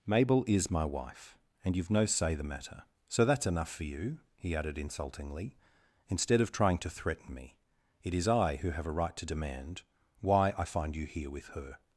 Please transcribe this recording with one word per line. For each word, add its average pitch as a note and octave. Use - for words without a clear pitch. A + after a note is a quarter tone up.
Mabel B2+
is G2
my E2
wife, C#2
and F#2
you've F2
no G#2+
say E2
the D2
matter, -
so -
that's C3+
enough E2+
for -
you," D#2+
he E2+
added D2+
insultingly. D2+
"Instead A#2
of A2+
trying F#2
to E2+
threaten -
me, C2
it F2+
is F2+
I G2+
who E2+
have D#2
a D#2+
right E2
to -
demand D#2
why G2
I F2+
find D#2
you D#2
here D2
with C#2+
her." C#2